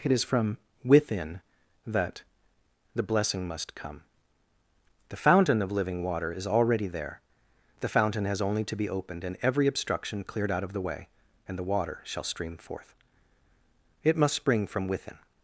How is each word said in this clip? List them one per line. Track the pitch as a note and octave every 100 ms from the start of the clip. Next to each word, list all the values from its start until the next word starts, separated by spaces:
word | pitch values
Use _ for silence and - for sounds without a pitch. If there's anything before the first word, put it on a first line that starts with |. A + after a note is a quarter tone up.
It | C3+
is | B2+
from | - B2+ A2 - _ _
WITHIN | B2 C#3+ D3 G2+ D#2 F2 _ _ _ _
that | - G#2+ F2 - - _ _ _ _ _ _
the | A#2
blessing | G2+ A2 G#2 F#2 F2+
must | E2 -
come: | - D2+ D2 _ _ _ _ _ _ _ _ _ _ _
the | -
fountain | D3+ F#3 E3 A2+
of | F#2+
living | G2+ F2+ F2+
water | F2+ E2 E2
is | F2 F#2+
already | A2 A#2 A2+ G2
there; | E2+ D2 - _ _ _ _ _ _
the | A#2
fountain | A#2+ G#2+ A2
has | G2+ G2+
only | G2+ G#2+
to | G#2+ G#2
be | G#2
opened | F#2+ - E2+
and | F2+ F#2
every | B2+ C3 C#3
obstruction | - - E2+ - G#2
cleared | - A2 G2+
out | F#2
of | F#2+
the | G2
way | F2+ D#2 E2 _ _ _ -
and | F#2
the | F#2
water | G2 E2+ -
shall | - -
stream | - - E2 E2
forth. | - E2 - _ _ _ _ _ _ _ _ _ _ _
It | D#3+ D#3+
must | D3
spring | - - A2+ G2+
from | G2+ F#2+
WITHIN. | F#2+ - - _ _